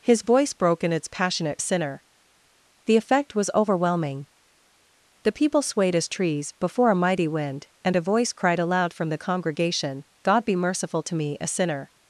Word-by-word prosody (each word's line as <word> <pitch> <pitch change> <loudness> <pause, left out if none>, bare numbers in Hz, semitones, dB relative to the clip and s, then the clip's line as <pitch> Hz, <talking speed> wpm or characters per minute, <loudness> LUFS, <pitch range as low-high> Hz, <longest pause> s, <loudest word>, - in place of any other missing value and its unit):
His 235 -3 +4
voice 260 +6 +4
broke 170 -2 +1
in 175 - +1
its 160 -2 -2
passionate 180 -6 -2
sinner. 155 -7 -2 0.8
The 220 0 +6
effect 260 +3 +1
was 205 -3 0
overwhelming. 175 -9 +1 1.0
The 215 - +3
people 300 +5 +2
swayed 195 -9 +1
as 165 -1 +1
trees 150 -6 -2
before 225 +6 +3
a - - +4
mighty 180 -1 +2
wind, 145 -3 -5 0.2
and 185 0 +2
a 180 - +3
voice 225 +7 +1
cried 175 -2 +1
aloud 175 0 +1
from 165 -2 -5
the 155 - -2
congregation: 160 -4 -2 0.2
"God 215 +4 +3
be 205 - +1
merciful 180 -2 -2
to 170 - -6
me, 145 -2 -3
a - - -5
sinner!" 155 -5 -2
180 Hz, 175 wpm, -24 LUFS, 160-205 Hz, 1.0 s, The